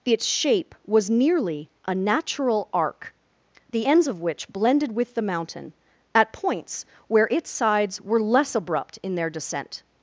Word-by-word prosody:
Its 230 -3 +2
shape 355 -8 +1
was 215 0 +3
nearly 230 - +1 0.2
a 185 - -1
natural 215 - 0
arc, - - -2 0.6
the 230 -1 -2
ends 310 +4 +5
of 205 -11 -5
which 165 -3 -4
blended 240 +5 +1
with 245 +1 -2
the 230 - -2
mountain, 170 -6 -5 0.4
at 220 0 +6
points 380 - -5 0.2
where 220 0 +5
its 330 - -1
sides 210 -3 +1
were 220 +3 +1
less 255 +6 +2
abrupt 175 -8 -3
in 190 -1 -4
their 165 -1 -1
descent. 160 -2 -7
220 Hz, 155 wpm, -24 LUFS, 190-255 Hz, 0.6 s, at